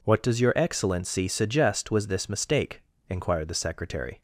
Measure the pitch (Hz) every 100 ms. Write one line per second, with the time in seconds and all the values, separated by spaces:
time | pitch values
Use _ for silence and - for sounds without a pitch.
0 | - 110 127 117 123 139 170 - 101 90
1 | 90 - 92 - 107 135 127 - - 110
2 | 101 95 - 101 - 147 82 - _ _
3 | _ 92 90 85 80 82 85 82 87 80
4 | 62 -